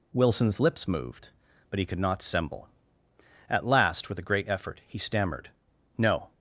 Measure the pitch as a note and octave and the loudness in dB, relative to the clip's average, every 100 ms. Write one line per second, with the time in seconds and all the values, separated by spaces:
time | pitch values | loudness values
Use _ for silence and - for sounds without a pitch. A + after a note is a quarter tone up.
0 | _ B2 B2 A2 A#2 G2+ D3+ - - E2 | _ 2 4 4 2 4 0 2 -2 -2
1 | B1 - - _ _ _ _ G2 F#2 F2+ | -4 -12 -20 _ _ _ _ -4 -2 -2
2 | F#2+ F#2 - F2 D2+ G1+ - _ _ _ | -2 0 0 0 -2 -8 -16 _ _ _
3 | _ _ _ - - G2+ A#2 C3 F#2 F#2 | _ _ _ -20 -4 -4 2 4 4 0
4 | - F2+ F2 G2+ G2+ F#2+ - - _ G#2+ | -6 -10 -2 -2 0 -4 -4 -14 _ -6
5 | - G#2+ F#2+ C2 - _ _ _ _ - | -2 0 0 -4 -12 _ _ _ _ 0
6 | A2 F2 - _ | 2 2 -4 _